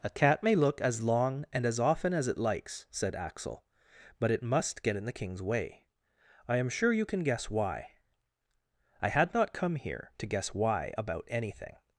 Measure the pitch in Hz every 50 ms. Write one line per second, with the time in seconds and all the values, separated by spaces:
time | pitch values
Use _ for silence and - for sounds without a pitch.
0 | - - _ - 151 143 156 - - 220 220 175 147 139 147 - - 127 117 110
1 | 113 113 113 117 127 131 135 139 147 _ - 117 120 120 113 117 117 143 165 -
2 | - 180 180 160 131 123 - - 113 113 101 - - - - - - _ - -
3 | 110 95 - - 87 80 - - - - 57 - _ _ _ _ _ _ - -
4 | - - - _ 120 113 113 - 123 117 131 156 160 - - - - 113 101 101
5 | 104 113 - - - 90 92 92 95 95 117 113 87 - - - _ _ _ _
6 | _ _ _ _ _ _ - - _ - 120 123 127 123 - - 226 240 233 220
7 | 214 - - 190 170 143 120 113 - - 107 110 104 95 80 57 - - _ _
8 | _ _ _ _ _ _ _ _ _ _ _ _ _ _ _ _ _ _ _ _
9 | - 104 - 143 165 180 - 233 220 - - - - 180 165 143 - - 65 -
10 | - - _ - - 101 104 98 - - - 98 107 113 107 90 73 - - -
11 | 107 95 82 82 - - 120 117 117 101 - - - - - - _ _ _